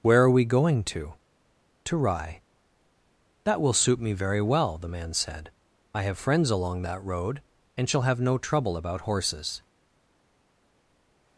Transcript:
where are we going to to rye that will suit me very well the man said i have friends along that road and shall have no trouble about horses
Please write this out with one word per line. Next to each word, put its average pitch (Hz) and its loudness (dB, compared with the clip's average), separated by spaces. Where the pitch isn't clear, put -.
where 117 8
are 131 6
we 127 6
going 127 2
to 78 -8
to 170 -2
rye 87 -2
that 208 0
will 139 4
suit 123 4
me 110 -2
very 98 0
well 110 0
the 85 -10
man 85 -8
said 78 -6
i 104 -4
have 98 -4
friends 151 2
along 90 -2
that 90 -8
road 98 -4
and 127 -2
shall 135 0
have 127 0
no 127 0
trouble 123 -2
about 87 -6
horses - -4